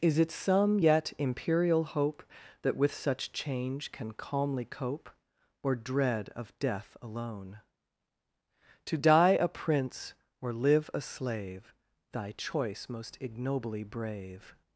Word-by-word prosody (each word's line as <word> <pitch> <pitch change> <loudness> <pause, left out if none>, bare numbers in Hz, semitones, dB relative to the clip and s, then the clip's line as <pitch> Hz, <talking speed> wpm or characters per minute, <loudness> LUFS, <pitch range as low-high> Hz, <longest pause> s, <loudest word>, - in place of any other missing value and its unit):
Is 160 -3 +4
it 165 0 +4
some 205 +2 +3
yet 155 -3 +5
imperial 165 +5 +2
hope 150 -1 -1 0.4
That - - 0
with 145 +1 +3
such 135 -3 -2
change 135 0 -4
can 110 -5 -8
calmly 140 +1 -2
cope, 135 +6 -6 0.5
Or 135 -1 +2
dread 125 -3 0
of 120 -3 -11
death 100 +2 -3
alone? 110 -4 -8 1.3
To 160 - -1
die 160 +4 +8
a 175 -2 +4
prince, 140 -5 -2 0.3
or 125 -2 -3
live 145 +6 +4
a - - -2
slave 105 -10 -6 0.4
Thy 105 0 -6
choice 115 -8 -4
most 115 -2 -9
ignobly 120 -3 -4
brave! 105 -4 -9
130 Hz, 125 wpm, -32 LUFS, 115-150 Hz, 1.3 s, die